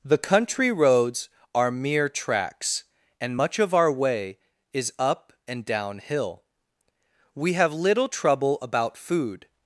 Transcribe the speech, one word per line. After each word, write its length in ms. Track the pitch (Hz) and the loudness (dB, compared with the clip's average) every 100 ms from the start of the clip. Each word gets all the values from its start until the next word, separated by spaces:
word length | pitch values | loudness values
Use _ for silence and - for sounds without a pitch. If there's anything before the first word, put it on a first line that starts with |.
The 140 | 135 151 | 2 0
country 540 | - 196 233 - 254 | 4 2 2 0 0
roads 580 | 196 143 123 120 123 - _ _ | 4 4 6 2 -4 -12 _ _
are 160 | 123 123 | 0 0
mere 400 | 123 139 147 143 | 0 -2 0 -2
tracks, 760 | - - 110 90 - - - _ _ _ _ | -4 -2 -2 -2 -6 -6 -6 _ _ _ _
and 180 | 123 | -6
much 220 | 123 151 - | -2 -2 0
of 160 | 208 | 2
our 180 | 175 165 | 4 2
way 460 | 131 135 113 95 98 _ _ _ | 2 0 -2 -6 -12 _ _ _
is 220 | 135 123 - | -6 -6 -2
up 340 | 135 165 _ _ - | -2 -2 _ _ -12
and 180 | 123 | -10
down 320 | 113 107 101 101 | -4 -4 -4 -10
hill. 460 | - 147 104 85 _ _ _ _ _ _ _ _ _ | -6 -4 -4 -8 _ _ _ _ _ _ _ _ _
We 200 | 143 170 | -4 -2
have 200 | 175 165 | 2 2
little 340 | 156 180 214 262 | 2 0 2 0
trouble 520 | - 156 139 139 143 | 0 0 2 0 -2
about 340 | 127 120 117 | -2 -2 -2
food. 520 | - - 170 123 92 - _ | -6 -4 -2 -2 -8 -18 _